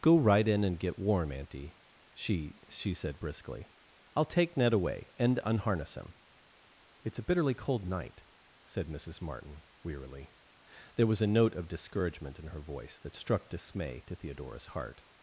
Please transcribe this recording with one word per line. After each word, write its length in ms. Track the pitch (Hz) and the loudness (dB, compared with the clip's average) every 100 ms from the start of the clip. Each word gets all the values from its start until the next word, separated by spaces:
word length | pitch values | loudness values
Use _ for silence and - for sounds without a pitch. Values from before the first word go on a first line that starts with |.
"Go 160 | 156 170 | 8 8
right 300 | 113 101 110 | 8 6 6
in 160 | 104 | 4
and 160 | 101 85 | 2 2
get 200 | 90 - | -2 0
warm, 320 | 95 98 76 | 2 2 2
Auntie," 480 | 67 69 67 76 - - - - | -4 -8 -10 -12 -14 -20 -20 -20
she 440 | - - 92 76 - - | -10 -2 -2 -2 -12 -14
she 240 | - 104 | -6 -4
said 280 | 87 78 71 | -2 -4 -4
briskly. 520 | 78 69 - 58 - - - - - | -8 -8 -10 -12 -12 -20 -20 -20 -6
"I'll 100 | - | -2
take 320 | 156 - 175 - | 0 2 0 4
Ned 160 | 120 | 4
away 380 | 110 82 50 - - | 4 2 -4 -12 0
and 200 | 123 123 | 2 2
unharness 500 | 107 113 110 90 69 | 2 0 0 -2 -4
him." 200 | - 50 - - - - - - - - - | -10 -14 -18 -20 -20 -20 -20 -20 -20 -20 -10
"It's 160 | 113 - | -8 -6
a 40 | |
bitterly 300 | 117 175 147 | 0 2 2
cold 320 | 123 - 123 92 | 0 0 -2 0
night," 360 | 92 - - - - - - | -4 -4 -12 -20 -20 -20 -20
said 240 | - - 76 | -8 -6 -4
Missus 320 | 76 - 82 | -6 -8 -8
Martin 400 | 82 62 - 73 - - | -8 -8 -12 -18 -20 -12
wearily. 500 | 85 71 65 67 67 - - - - - - | -8 -8 -10 -14 -16 -20 -20 -20 -20 -20 -8
There 100 | - | 2
was 160 | 113 107 | 4 4
a 60 | 104 | 4
note 260 | 110 113 | 6 6
of 140 | 85 85 | 2 -8
discouragement 720 | 85 - 101 90 - 73 69 | -8 -6 -2 -2 -2 -12 -10
in 80 | 78 | -12
her 140 | 76 | -10
voice 360 | 73 69 60 - | -8 -10 -10 -12
that 180 | 73 | -14
struck 320 | - - 107 - | -12 -2 -2 -2
dismay 540 | - - 98 76 62 - | -10 -6 -6 -6 -8 -12
to 80 | |
Theodora's 540 | 87 76 67 65 55 - | -10 -10 -10 -12 -12 -10
heart. 360 | - 60 60 - - | -8 -8 -12 -20 -20